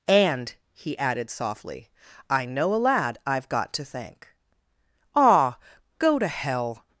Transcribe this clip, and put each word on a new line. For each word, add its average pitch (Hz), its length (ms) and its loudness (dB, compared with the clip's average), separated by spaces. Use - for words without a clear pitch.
And," 165 480 2
he - 240 -8
added 123 320 -4
softly, 104 600 -8
"I 131 160 0
know 139 280 -2
a 214 40 -2
lad 226 480 -2
I've 135 240 -4
got 117 240 -4
to 143 120 -10
thank." - 440 -14
"Aw, 185 420 6
go 311 200 2
to 202 80 0
hell." 123 580 -4